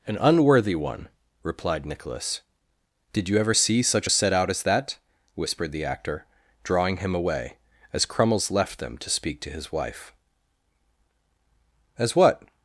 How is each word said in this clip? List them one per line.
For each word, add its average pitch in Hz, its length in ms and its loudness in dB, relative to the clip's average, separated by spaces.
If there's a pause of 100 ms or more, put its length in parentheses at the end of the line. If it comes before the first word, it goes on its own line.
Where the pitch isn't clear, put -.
'An 107 120 -4
unworthy 139 560 6
one,' 71 340 -6 (340)
replied 80 420 -4
Nicholas. - 560 -8 (720)
'Did 95 160 -2
you 101 80 4
ever 107 160 2
see 113 300 2
such - 260 0
a - 40 -2
set 98 260 2
out 92 160 2
as - 140 -4
that?' 113 340 0 (380)
whispered 80 360 -4
the 78 120 -6
actor, 73 420 -6 (380)
drawing 92 340 0
him 92 160 -4
away, 85 440 -4 (360)
as - 120 0
Crummles 113 460 0
left 95 280 0
them 60 180 -10
to - 120 -14
speak - 320 -6
to - 80 -10
his 76 220 -10
wife. 67 420 -8 (1800)
'As 117 180 -2
what? 175 280 6 (200)